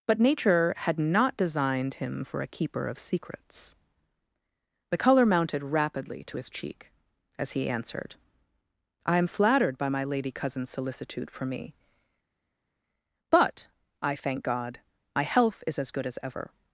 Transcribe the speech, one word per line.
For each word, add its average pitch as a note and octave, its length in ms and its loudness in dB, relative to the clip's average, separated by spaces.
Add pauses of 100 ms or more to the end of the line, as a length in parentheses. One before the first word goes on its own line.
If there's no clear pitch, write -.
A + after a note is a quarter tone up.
But G#3+ 120 4
nature G3+ 580 4
had D#3+ 220 -2
not F#3 380 2
designed C3+ 580 0
him B2+ 280 -6
for C#3 180 -6
a C3+ 60 -6
keeper C3 400 -4
of A#2 120 -8
secrets. - 760 -10 (1120)
The F3 80 0
colour B3+ 280 6
mounted E3+ 380 2
rapidly C#3+ 640 -2
to - 120 -10
his C3 140 -8
cheek, - 420 -12 (460)
as D3 140 -6
he C3+ 180 -2
answered, - 460 -6 (920)
"I F3 120 4
am F3 100 4
flattered G#3 500 2
by C#3 120 -2
my C3+ 140 -2
lady C#3 280 -4
cousin's B2+ 400 -6
solicitude C3 580 -8
for - 160 -8
me. C3 300 -8 (1500)
But, - 380 4 (340)
I C#3+ 140 -2
thank C3+ 280 -4
God, B2 380 -4 (360)
my C#3+ 80 2
health A3+ 420 2
is D#3 120 -2
as C3+ 140 -4
good C3 140 -6
as B2+ 160 -8
ever. - 300 -10 (220)